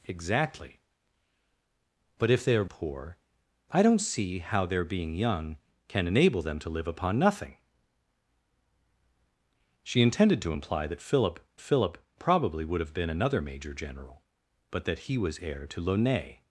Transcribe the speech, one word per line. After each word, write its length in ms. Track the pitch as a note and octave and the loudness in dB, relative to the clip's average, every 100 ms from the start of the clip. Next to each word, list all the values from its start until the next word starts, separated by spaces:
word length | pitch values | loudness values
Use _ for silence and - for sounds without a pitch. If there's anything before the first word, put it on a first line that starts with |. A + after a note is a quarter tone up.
"Exactly."" 720 | - F2+ E2+ A#2+ D3+ - C#2 - _ _ _ _ _ _ _ _ _ _ _ _ _ _ | -10 -10 -2 0 -2 -6 -18 -20 _ _ _ _ _ _ _ _ _ _ _ _ _ _
But 140 | A2+ | 2
if 120 | B2 | 2
they 120 | - | 4
are 100 | A2+ F#2+ | 2 0
poor, 500 | - D#2+ C2+ D#2 - _ _ _ _ _ | -6 -8 -8 -12 -16 _ _ _ _ _
I 140 | E3+ | 4
don't 180 | A3 A3+ | 6 4
see 380 | G#3 - F#2+ F#2 | 0 -2 -2 -4
how 260 | E2 G#2+ | -2 0
their 200 | F2+ F#2 | 2 0
being 300 | E2 F#2 D#2+ | 0 -2 -2
young 420 | E2 A#2 F2+ D#2 D#2 _ _ _ | 0 0 0 -6 -10 _ _ _
can 200 | G2+ F2 | -2 2
enable 340 | G#2+ F#3 G#2 | 6 4 4
them 180 | D#2 D#2 | -2 -6
to 100 | E2+ | -6
live 180 | D#2+ E2 | -4 -4
upon 320 | E2 F#2 A2 | -4 0 4
nothing." 380 | G3 G3+ - - _ _ _ _ _ _ _ _ _ _ _ _ _ _ _ _ _ _ _ _ _ _ | 2 2 -12 -16 _ _ _ _ _ _ _ _ _ _ _ _ _ _ _ _ _ _ _ _ _ _
She 180 | - B2 | -2 4
intended 400 | A#2+ - G#3+ C3+ | 4 6 4 6
to 100 | E2 | 0
imply 360 | D2+ - D#2 D2+ | -4 -4 -4 -4
that 140 | E2+ | -6
Philip 380 | - C#3+ G2 - _ - | 0 2 2 -2 _ -20
Philip 380 | - C#3 F#2 - _ _ | 0 0 0 -4 _ _
probably 460 | - F3+ A2+ D#2+ | 0 2 0 -4
would 160 | D#2+ F2 | -2 -2
have 140 | D#2+ | -2
been 160 | - E2 | -2 -2
another 300 | D#2+ C3 A#2+ | 0 0 -2
major 340 | C#2+ C#2 D2 | -4 -10 -12
general, 480 | C#2 D2 C2+ C2+ C2 _ _ _ _ _ | -10 -10 -12 -16 -20 _ _ _ _ _
but 140 | F#2 | -6
that 160 | F#2 E2 | -4 -6
he 180 | - C3 | -4 -2
was 200 | F2+ D2+ | -2 -4
heir 280 | E2+ C#2+ C#2 | -8 -8 -10
to 140 | - | -4
Launay. 600 | F2 G2 B2 A#2 - - _ | 0 2 2 0 -4 -20 _